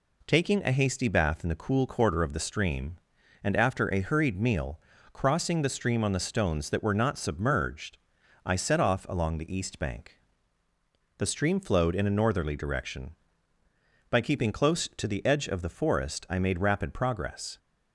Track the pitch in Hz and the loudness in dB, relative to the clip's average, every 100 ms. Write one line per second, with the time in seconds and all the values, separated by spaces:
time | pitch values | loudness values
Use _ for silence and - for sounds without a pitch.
0 | _ _ - 151 175 202 - 131 131 - | _ _ 0 2 2 0 2 2 2 2
1 | 123 92 76 80 85 80 - 135 127 - | 2 4 2 0 -2 -4 0 0 0 2
2 | 110 85 78 73 - 107 95 65 71 85 | 2 4 0 -2 -6 -2 0 -2 -6 -10
3 | _ _ _ _ 101 98 123 - 117 98 | _ _ _ _ -2 2 2 2 0 0
4 | 95 151 151 90 120 95 67 73 _ - | 0 0 0 0 0 0 -4 -8 _ -20
5 | - - 135 165 - 170 139 - 123 117 | -20 -2 0 0 0 0 0 -2 0 2
6 | 107 92 - - 95 78 - - 107 101 | 2 0 -2 0 0 0 -2 -2 0 2
7 | 123 - - 80 117 135 64 73 - _ | 0 -2 -6 -2 0 0 -2 -6 -16 _
8 | _ _ _ _ - 92 - 156 117 95 | _ _ _ _ -4 -2 0 2 2 0
9 | - 90 80 80 80 92 92 - 73 58 | -2 -2 0 -2 -4 -6 -6 -6 -8 -8
10 | - _ _ _ _ _ _ _ _ _ | -14 _ _ _ _ _ _ _ _ _
11 | _ - 101 - 151 190 - 92 85 92 | _ -6 -4 0 0 0 2 4 4 2
12 | 101 101 113 95 76 73 73 67 - 67 | 0 2 2 2 -2 -4 -4 -4 -6 -12
13 | 65 - _ _ _ _ _ _ _ _ | -12 -16 _ _ _ _ _ _ _ _
14 | _ 120 113 143 113 - 143 170 - - | _ 0 2 0 0 2 2 2 -4 -6
15 | 110 101 - 143 - 95 85 - 156 82 | -4 0 0 0 -2 -4 -6 -4 0 0
16 | 69 - - 92 95 87 101 101 78 - | -2 -8 -4 -2 2 2 2 2 -2 -2
17 | 127 107 67 - - - _ _ _ | -2 -2 -8 -10 -14 -16 _ _ _